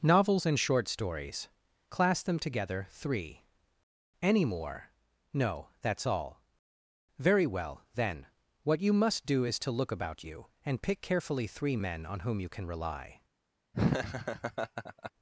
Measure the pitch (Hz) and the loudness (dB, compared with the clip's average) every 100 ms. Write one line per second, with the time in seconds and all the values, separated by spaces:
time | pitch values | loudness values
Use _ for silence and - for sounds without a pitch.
0 | 151 180 202 196 165 143 - 127 - - | 8 6 6 4 4 2 4 2 2 -4
1 | 98 80 71 - - _ _ _ _ - | -2 -4 -6 -10 -12 _ _ _ _ 0
2 | 180 175 - 170 156 120 98 95 98 - | 2 2 0 -2 -2 -4 -2 -4 -6 -8
3 | 143 120 78 - _ _ _ _ _ _ | -4 -2 -4 -12 _ _ _ _ _ _
4 | _ _ 180 214 139 87 73 - - _ | _ _ 2 4 2 0 -4 -8 -14 _
5 | _ _ _ 143 117 78 - _ 117 101 | _ _ _ 0 0 -2 -10 _ -2 0
6 | 131 92 69 - _ _ _ _ _ _ | 0 0 -2 -12 _ _ _ _ _ _
7 | _ - 139 202 156 92 80 69 _ - | _ 0 2 4 2 0 -4 -8 _ -2
8 | 110 78 67 _ _ _ 151 160 202 208 | -2 -2 -12 _ _ _ 0 2 4 4
9 | 220 - - 135 123 - - 117 131 92 | 4 0 0 2 2 -2 -2 -2 -2 -4
10 | 85 78 80 80 - _ 147 131 - 196 | -4 -6 -12 -14 -16 _ -4 -2 -2 -4
11 | - 180 - 139 110 - 143 120 95 82 | 0 -2 0 -2 -2 -2 -2 0 -2 -4
12 | 80 98 104 107 90 - 87 82 82 73 | -6 -4 -2 -2 -4 -6 -6 -4 -4 -6
13 | 64 - _ _ _ _ _ - - 131 | -10 -18 _ _ _ _ _ 0 2 2
14 | - 127 - 110 120 - 110 - - - | -2 -6 -6 -6 -6 -6 -6 -8 -12 -14
15 | - _ | -14 _